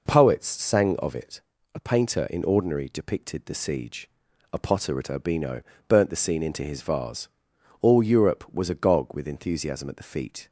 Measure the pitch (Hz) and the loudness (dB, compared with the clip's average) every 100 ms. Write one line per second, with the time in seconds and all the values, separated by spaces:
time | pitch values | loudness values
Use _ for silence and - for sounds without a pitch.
0 | - 147 131 80 - - - 104 101 87 | 4 6 6 4 -4 -8 0 2 2 0
1 | 71 62 - - _ _ _ - - 120 | -4 -8 -12 -20 _ _ _ -16 -2 0
2 | 120 - 69 87 - 101 92 73 69 - | 0 -2 -4 -4 0 0 0 -4 -6 -10
3 | - - - - - - - 69 58 - | -6 -8 -6 -12 -10 -8 -6 -6 -8 -14
4 | - _ _ _ _ 85 - 98 - 67 | -18 _ _ _ _ -10 -2 -2 0 -4
5 | - 69 85 82 69 62 - _ _ 107 | -4 -6 -2 -2 -4 -8 -12 _ _ 4
6 | 98 85 - 80 80 78 71 69 - 73 | 4 -2 -4 -2 -4 -6 -8 -8 -4 -4
7 | 60 60 - _ _ _ _ _ 117 120 | -4 -10 -16 _ _ _ _ _ 6 6
8 | 107 117 101 - - - 90 82 101 85 | 6 4 4 2 -6 -6 -4 0 4 4
9 | 62 76 71 71 - 82 76 67 69 - | 0 -8 -8 -8 -6 -4 -4 -8 -10 -12
10 | - 76 64 - - | -10 -8 -8 -12 -18